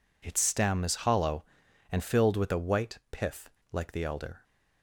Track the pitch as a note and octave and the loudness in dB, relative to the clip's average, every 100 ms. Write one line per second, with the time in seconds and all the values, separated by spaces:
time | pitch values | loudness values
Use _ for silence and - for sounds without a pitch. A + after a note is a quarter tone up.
0 | _ _ F2+ - - - G2+ F#2 F2 - | _ _ -6 -2 0 2 2 2 0 0
1 | A#2+ A2+ D#2 D#2 _ _ _ _ _ F#2 | 2 2 2 -2 _ _ _ _ _ -4
2 | - A#2+ A2+ G2+ G2 F2 F2 G2+ A2+ - | 0 4 4 2 0 -2 0 0 -2 -12
3 | _ - F#2 - - _ _ F2 E2 E2+ | _ -6 -6 -6 -20 _ _ -6 -6 -6
4 | D#2 D2+ - E2+ _ _ _ _ | -4 -6 -10 -14 _ _ _ _